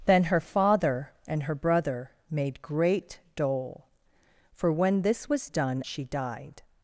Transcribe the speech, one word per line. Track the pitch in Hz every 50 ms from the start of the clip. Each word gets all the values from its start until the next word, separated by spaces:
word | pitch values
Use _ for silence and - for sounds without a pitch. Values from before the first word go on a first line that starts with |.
| -
Then | - 190 185 180
her | 165 190 165
father | - - - 202 190 202 214 202 180 147 127 123 143 - _ _ _
and | - 156 151 139
her | 143 156
brother | 139 - 170 170 170 160 147 127 120 127 - _ _ _ _
made | 156 147 139 139 131 -
great | - - 147 151 165 175 190 190 - - - - _ _ _
dole, | - 151 135 135 131 131 127 - - - _ _ _ _ _ _ _ _ _ _ _ _ _ _
for | - - 170
when | 156 160 185 190 196 196
this | 180 202 240 - - -
was | 294 269 - -
done | - 170 143 131 127 131 131
she | - - - 135
died. | 127 - 139 131 123 117 120 135 139 - - - _ _ _